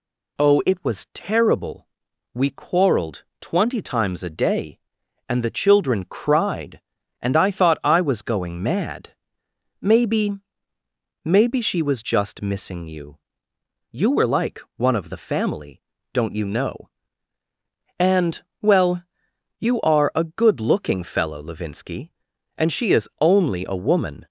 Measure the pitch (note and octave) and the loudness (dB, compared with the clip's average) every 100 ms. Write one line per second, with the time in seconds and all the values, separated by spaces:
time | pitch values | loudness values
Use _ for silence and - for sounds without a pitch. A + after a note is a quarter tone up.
0 | _ _ _ - D3 C#3+ - F#3 C3+ G#2+ | _ _ _ 2 4 4 2 0 -2 -4
1 | - - - A3 A3+ A#2 E2+ C#2+ _ _ | -8 -12 -4 0 2 0 -2 -10 _ _
2 | _ _ _ A#2+ C3+ - - F3+ F#3+ A#2+ | _ _ _ -2 -2 -4 -4 2 4 2
3 | E2 - _ _ - E3 A3+ A#3 - A#2+ | 0 -10 _ _ -4 0 0 -2 -2 0
4 | G2+ F2 F2 D#2+ C3+ G3+ D#2+ - _ _ | 0 -2 -6 -2 0 0 -4 -14 _ _
5 | _ _ - B2 A2+ - G3 G3+ C#3+ G#2+ | _ _ -4 -2 -2 -2 4 4 4 -2
6 | F2+ - - D3+ G3+ F#2 D2+ - _ _ | -2 -6 0 2 0 -6 -10 -16 _ _
7 | _ _ B2+ C#3+ G3 G3 F3 D#3 C#3+ E3+ | _ _ 0 2 2 2 2 2 2 2
8 | D#3+ A#2 - G#2+ F2 E2+ G#2 G3 A#2+ D2+ | 2 -2 -2 -4 -4 -4 -2 -2 -4 -10
9 | - _ _ _ _ _ _ _ F#3 A3+ | -16 _ _ _ _ _ _ _ 2 2
10 | A#3 A3 G#3 G3 _ _ _ _ _ _ | 4 0 -2 -4 _ _ _ _ _ _
11 | _ _ D#3 F#3+ A#3+ B3+ A3 F3 C#3+ B2+ | _ _ 2 4 4 0 -2 -2 0 -2
12 | - A2 G#2 - G2+ G2 - F2 E2 D#2 | 0 0 -2 -6 -4 -4 -4 -6 -8 -10
13 | D2 D2+ _ _ _ _ _ _ _ A#2+ | -12 -16 _ _ _ _ _ _ _ -2
14 | G#3 C#4 B2 C#3+ E3+ - - - B2+ A#2 | 0 2 2 0 -2 -8 -20 -2 0 0
15 | E2 F#2 - D3+ A3 F2 D2 C#2 _ _ | -4 -12 -6 -4 -2 -4 -10 -18 _ _
16 | _ B2+ A2 G#2 G2 G#2+ C3+ - - _ | _ -2 0 -2 -2 -2 -4 -8 -18 _
17 | _ _ _ _ _ _ _ _ _ _ | _ _ _ _ _ _ _ _ _ _
18 | F#3 F#3 F3 - _ _ G#3 G3 F3+ F3+ | 2 2 0 -4 _ _ 4 4 4 0
19 | _ _ _ _ _ _ G#3+ B3 - D3+ | _ _ _ _ _ _ -2 0 2 2
20 | D3 - E3 - A3+ C3+ A2 G3 - F#2+ | 2 0 -4 2 2 2 0 0 0 -4
21 | F2 - D#2+ D2+ D#2 D#2+ E2 C#2+ - F2 | -2 -4 -4 -6 -10 -8 -8 -8 -8 -10
22 | D#3+ _ _ _ _ - D#3+ - A3+ C3 | -10 _ _ _ _ -4 -2 -2 2 0
23 | - _ D#3+ G3+ D#3+ F2+ - F#2+ G2+ F3 | 0 _ 4 4 2 -2 -4 -2 0 0
24 | F2+ C#2 - | -2 -8 -16